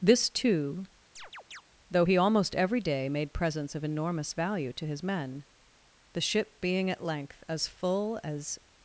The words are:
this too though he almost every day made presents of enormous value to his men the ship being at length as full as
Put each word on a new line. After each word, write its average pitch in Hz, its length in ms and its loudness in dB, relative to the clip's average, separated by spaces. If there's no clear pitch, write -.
this 226 280 6
too 170 540 0
though 175 160 4
he 185 120 6
almost 202 380 4
every 190 240 2
day 139 300 0
made 147 240 -2
presents 151 420 -2
of 147 80 -4
enormous 156 520 -2
value 165 400 -2
to 156 120 -6
his 151 160 -4
men 147 420 -4
the 170 80 -2
ship - 400 -2
being 185 280 0
at - 140 -4
length 147 460 -6
as 160 180 -2
full 208 560 -2
as 147 360 -6